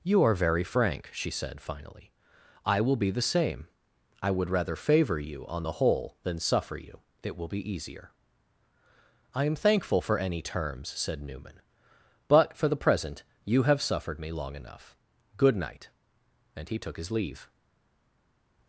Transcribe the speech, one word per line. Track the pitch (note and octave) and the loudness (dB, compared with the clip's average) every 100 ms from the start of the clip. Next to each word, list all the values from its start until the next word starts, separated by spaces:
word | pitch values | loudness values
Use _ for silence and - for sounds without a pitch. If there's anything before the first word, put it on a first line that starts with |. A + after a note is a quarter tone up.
"You | F3 G3+ | 4 6
are | B2+ | 6
very | F#2+ E2+ E2+ | 6 4 2
frank," | F2+ B2+ A2 C#2 - | 2 2 2 0 -8
she | - F2 | -8 -8
said | - C2+ C2+ | -6 -8 -8
finally. | - D2 - - - _ _ _ _ _ | -10 -10 -12 -18 -20 _ _ _ _ _
"I | - G2+ | 0 2
will | A#2+ | 2
be | C3 G2 | 2 0
the | G#2 | 0
same. | - F3 C3 B1 - _ _ _ _ _ | 0 0 0 -4 -12 _ _ _ _ _
I | G2+ | -2
would | F#2 F2 | 0 0
rather | F2+ E2+ | 0 0
favor | D#2+ - D#3 C3+ D#2 | -4 2 4 4 0
you, | D2 C#2+ | -4 -10
on | - E2+ | -6 -4
the | D#2+ | -4
whole, | - B2+ C#2+ A#1+ _ | 2 2 2 -4 _
than | F#2 E2 | -6 -4
suffer | - A2+ - D2+ | 0 -2 -2 -12
you. | - - _ _ | -12 -20 _ _
It | G#2+ | -10
will | E2 E2+ | -8 -6
be | G2 G#2+ | -6 -4
easier." | F2 - - - _ _ _ _ _ _ _ _ _ _ _ _ | -6 -8 -14 -18 _ _ _ _ _ _ _ _ _ _ _ _
"I | B2+ | -2
am | D3 D#3 | -2 2
thankful | G#3 G#3+ - F#2+ | 4 4 2 0
for | - G#2+ | 2 0
any | F#2 E2+ | 0 -4
terms," | - F#2 D2+ C2 D2+ | -4 -4 -4 -6 -10
said | - - D2+ | -6 -6 -6
Newman. | C#2+ C2 - - _ _ _ _ _ _ _ | -8 -10 -14 -20 _ _ _ _ _ _ _
"But, | D3+ D#3 | 6 6
for | - D3+ | 0 0
the | D3 | 2
present, | - F#2 D2+ C#2+ - _ | 2 2 0 -10 -18 _
you | - B2+ | 0 2
have | B2 C#3+ | 4 2
suffered | - E2 - D#2 | 2 -2 -2 -6
me | D#2+ | -6
long | E2 C#2 | -6 -6
enough. | C#2+ A#1 - - _ _ _ _ - | -8 -14 -18 -20 _ _ _ _ 4
Good | C3+ G#2+ | 4 4
night!" | C2+ - - _ _ _ _ _ _ | -6 -10 -20 _ _ _ _ _ _
And | - D#2+ | -14 -8
he | A2 | -6
took | G2 F2 | -6 -8
his | E2+ | -4
leave. | A2+ F2 - - _ _ _ _ _ _ _ _ _ _ _ | -4 -4 -8 -18 _ _ _ _ _ _ _ _ _ _ _